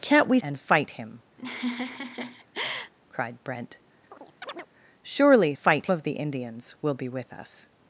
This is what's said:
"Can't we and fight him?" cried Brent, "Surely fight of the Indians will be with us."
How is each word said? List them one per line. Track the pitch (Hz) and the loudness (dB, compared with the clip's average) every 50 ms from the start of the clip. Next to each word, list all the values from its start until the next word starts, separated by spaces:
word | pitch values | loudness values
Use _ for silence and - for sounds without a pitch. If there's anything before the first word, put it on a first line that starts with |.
"Can't | - - 285 302 - | 2 6 4 6 6
we | - 254 254 | 6 4 2
and | - 143 143 135 | 2 0 -8 -8
fight | - - 180 156 139 - | 2 4 4 4 4 0
him?" | - - 113 110 113 123 _ _ _ - 254 247 - - 247 247 247 - 254 262 - - 269 - - - 247 247 - - - _ _ - - - - - - - _ _ _ _ | -8 -14 -14 -14 -16 -20 _ _ _ -16 -14 -12 -8 -6 -6 -6 -4 -6 -8 -10 -10 -12 -14 -12 -10 -12 -12 -12 -14 -20 -20 _ _ -8 -6 -6 -6 -8 -10 -14 _ _ _ _
cried | - - 123 117 120 - _ | -6 -6 -6 -6 -8 -10 _
Brent, | 135 127 120 120 - - _ _ _ _ _ _ _ - - - - _ _ - 539 - 359 - _ _ _ _ _ _ _ | -8 -8 -8 -8 -12 -14 _ _ _ _ _ _ _ -20 -20 -20 -20 _ _ -14 -12 -12 -12 -14 _ _ _ _ _ _ _
"Surely | _ - - - 277 285 269 233 180 147 139 | _ -6 2 4 8 8 10 8 8 4 0
fight | - - 185 160 143 - - | 2 4 4 4 4 2 0
of | 185 160 - | -2 0 0
the | 156 143 | -6 -4
Indians | - 151 151 143 131 123 117 113 117 - - - _ - | -4 -4 -4 -4 -6 -8 -8 -12 -12 -14 -14 -14 _ -4
will | 151 139 | -4 -2
be | 127 135 127 | -2 -6 -8
with | 123 131 120 _ 101 | -8 -8 -10 _ -16
us." | 101 - - - - - _ _ _ _ | -16 -14 -14 -16 -16 -18 _ _ _ _